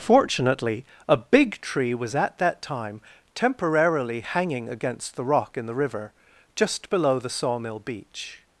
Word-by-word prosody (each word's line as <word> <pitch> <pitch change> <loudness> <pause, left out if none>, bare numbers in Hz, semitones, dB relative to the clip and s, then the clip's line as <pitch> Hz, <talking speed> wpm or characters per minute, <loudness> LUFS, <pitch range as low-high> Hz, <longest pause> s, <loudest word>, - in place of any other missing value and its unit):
Fortunately 130 - +4 0.2
a - - +7
big 230 - +4
tree 125 -4 -1
was 120 -2 -5
at - - 0
that - - +1
time 110 -2 -7 0.3
temporarily 160 - +2
hanging 145 -5 -2
against 120 +1 -6
the 140 - -5
rock 145 +3 +1
in 115 - -6
the 115 - -7
river, 115 -7 -3 0.4
just 215 -2 0
below 145 -10 +3
the 125 0 -8
sawmill 115 -2 -3
beach. 110 -1 -11
130 Hz, 145 wpm, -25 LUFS, 115-160 Hz, 0.4 s, a